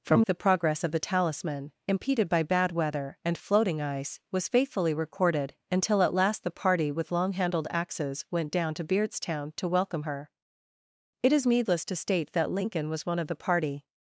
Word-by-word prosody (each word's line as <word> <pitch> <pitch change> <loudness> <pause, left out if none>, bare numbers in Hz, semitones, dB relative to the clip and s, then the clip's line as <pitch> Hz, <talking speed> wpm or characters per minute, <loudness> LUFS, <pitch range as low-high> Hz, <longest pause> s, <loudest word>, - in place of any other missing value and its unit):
From - - +5
the 185 -4 +1
progress 170 -5 +2
of 165 - -3
the 165 - +2
Talisman, 155 -5 -2
impeded 210 +2 +1
by 170 -2 +3
bad 180 +3 +2
weather 150 -4 -3
and 170 0 0
floating 200 -7 +2
ice, 140 0 -5
was 185 -1 -1
faithfully 245 - +2
recorded, 160 -2 0
until 190 +2 +3
at 180 - +4
last 190 +4 +2
the 175 - -1
party 175 -3 +1
with 160 +3 -4
long 180 +3 +1
handled 175 -4 -1
axes 170 -4 -3
went 165 -4 -2
down 165 -2 0
to 170 - -5
Beardstown 165 -6 -2
to 180 - -2
welcome 180 -3 0
her. 145 -1 -6 0.9
It 255 +3 +6
is 285 -4 +3
needless 235 -9 +3
to 190 - -4
state 170 -3 -1
that 165 -3 +1
Lincoln 185 -6 -2
was 160 +1 -5
one 175 0 0
of 165 - -3
the 170 - -3
party. 150 -4 -1
170 Hz, 190 wpm, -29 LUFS, 155-185 Hz, 0.9 s, It